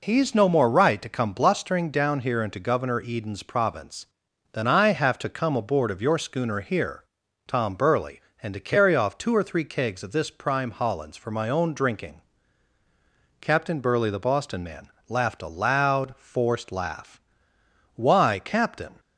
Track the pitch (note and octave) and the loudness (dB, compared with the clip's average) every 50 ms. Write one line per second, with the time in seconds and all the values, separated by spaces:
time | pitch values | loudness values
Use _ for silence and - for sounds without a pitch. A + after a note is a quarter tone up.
0 | - G3 A3 C4 C#4 - - G#3+ G3+ F#3 E3+ D#3+ C3 A#2 A#2+ E3+ G3 D#3+ G#2+ G2+ | -2 0 0 0 0 2 4 4 4 6 6 6 4 6 6 6 6 6 4 0
1 | - A2+ - - A#2 G#2 F#2+ - C3+ F3+ G3+ - - - F#3 F3+ E3+ D#3 C3 D3 | -6 -8 -2 -2 -2 -2 0 2 2 4 4 2 -2 -4 -2 -2 -2 -2 0 0
2 | C#3+ D3 D3 C#3 A2+ C3 A#2+ A#2 A2 G#2 - G2 F2+ A#2+ B2 B2 C3 B2+ A#2+ A#2+ | 0 0 0 -2 -2 -2 -2 -2 -2 -4 -6 -6 -2 -2 0 0 0 -2 -2 -4
3 | - A#2+ A#2+ A#2 G#2+ G#2+ G#2 F#2+ - - - B2 A2+ G#2 D#2 D#2+ C#2+ C#2+ - - | -4 -4 -6 -6 -6 -6 -10 -10 -12 -6 -2 0 0 0 -2 -6 -16 -14 -16 -18
4 | - _ _ _ _ _ _ _ _ _ - A2 A2 A#2+ C#3+ F#3 G#3 G#3+ F#3+ C3 | -18 _ _ _ _ _ _ _ _ _ -8 -2 0 2 4 4 4 4 2 2
5 | A#2+ C3 A#2+ - - G#2+ _ - E3 D#3+ C#3+ A#2+ G#2+ G2+ C#3 C#3 B2+ A2 G2 F2+ | 2 0 0 0 -6 -8 _ -2 -2 0 0 0 0 0 0 2 2 0 -2 0
6 | G#2+ C#3+ E3 D#3 - - - C3 B2+ A2+ G#2 G2+ G2+ - F#3+ F3 B2 D2+ C2+ - | 0 0 0 0 -2 -6 -4 -4 -4 -2 -4 -4 -4 -4 -2 -2 -2 -4 -6 -12
7 | _ _ _ _ _ _ _ _ _ - - B2 A#2 G2+ F#2+ - C3 D#3 D3+ A2 | _ _ _ _ _ _ _ _ _ -4 -2 -2 0 -2 0 2 2 4 4 2
8 | D#2 D2 C#2+ _ _ _ _ _ - G#2 G2 G2+ _ - - G3+ G3+ F#3+ E3+ C3 | 0 -6 -14 _ _ _ _ _ -10 -8 -8 -8 _ 2 4 6 6 6 6 4
9 | G#2+ G2 - _ - A#3 A#3+ G#3+ F3+ - - E3+ D3+ - - - C3 A2+ F#2+ - | 2 0 -2 _ -2 0 2 2 0 0 -2 -4 -4 -2 -4 -2 -2 -2 -4 -6
10 | - F#2+ G2 D#3 - - _ _ - D3 C3+ C3 C3 A#2+ G#2+ - B2 A#2 G2 D#2+ | -12 -4 -2 -2 -2 -2 _ _ -4 -2 -2 0 -2 -4 -4 -2 -2 -2 0 -2
11 | D#2 D#2 - - - A2+ G#2+ A2 A2 A2 C3+ D#3+ E3+ E3 D3 - C3+ B2+ A2 - | -6 -12 -16 -12 -10 -6 -4 -2 -2 0 0 0 0 -2 0 0 0 -2 0 -4
12 | G2+ D#2+ D2 - _ _ _ _ _ _ _ _ _ _ _ _ _ _ _ _ | -10 -14 -16 -20 _ _ _ _ _ _ _ _ _ _ _ _ _ _ _ _
13 | _ _ _ _ _ _ _ _ - - D3+ E3 D#3+ - E3+ C#3+ A#2 B2+ B2 A#2 | _ _ _ _ _ _ _ _ -2 0 0 0 0 -2 -6 -2 0 0 2 2
14 | A#2 G#2+ G2+ G2 - B2 C3+ C#3+ C3+ - - F2+ F2 E2 D#2 C#2+ - _ _ _ | 0 0 -2 -2 -2 0 -2 -2 -4 -6 -10 -8 -8 -10 -12 -16 -18 _ _ _
15 | _ _ A2+ B2 B2 A2 - _ - D#2+ D#2+ E2+ G2+ A#2+ C3+ C#3 C#3+ C#3 C#3 C3+ | _ _ -2 -2 -2 -2 -4 _ -12 -12 -6 -2 0 0 2 2 2 2 0 0
16 | C3+ B2+ B2 _ - - - B2+ A#2+ A#2 A#2+ - - - F#2 F#2 F2+ E2 D#2+ - | -2 -6 -10 _ -20 -6 -4 -2 0 0 0 -2 -4 -8 -6 -6 -6 -6 -8 -10
17 | - - - _ _ _ _ _ _ _ _ _ _ _ _ _ _ _ _ - | -16 -20 -20 _ _ _ _ _ _ _ _ _ _ _ _ _ _ _ _ -2
18 | A2+ C3+ F3+ G3 D#3+ A#2+ G#2 F#2 - - - A3 A#3 - - - F2 - - - | 2 4 6 6 6 4 2 -2 -4 -2 0 0 0 -2 -4 -12 -14 -14 -14 -20
19 | _ _ _ | _ _ _